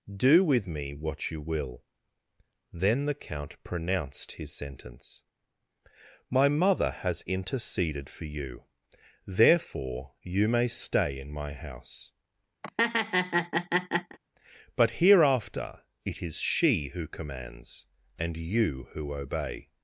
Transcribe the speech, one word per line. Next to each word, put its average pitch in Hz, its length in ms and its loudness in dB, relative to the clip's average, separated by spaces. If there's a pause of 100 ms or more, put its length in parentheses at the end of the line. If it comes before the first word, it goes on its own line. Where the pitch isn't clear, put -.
(140)
Do 139 280 8
with 127 240 4
me 73 280 -4
what 76 360 -4
you 78 120 -4
will!" 73 420 -2 (880)
Then 104 300 2
the 143 100 0
count - 500 -8
pronounced 85 720 -4
his 76 220 -8
sentence: - 680 -10 (1040)
My 131 200 4
mother 147 420 2
has - 320 -2
interceded 90 840 -2
for - 180 -10
you. 69 400 -6 (600)
Therefore 87 960 2
you 98 280 2
may 120 180 2
stay 80 520 0
in 69 120 -8
my 73 240 -4
house. - 560 -10 (2750)
But - 240 2
hereafter 160 880 4 (200)
it - 200 -4
is 80 160 -4
she 95 480 0
who 78 180 -4
commands, 62 800 -10 (320)
and 82 180 -2
you 82 540 0
who 73 240 -4
obey." 69 560 -6 (140)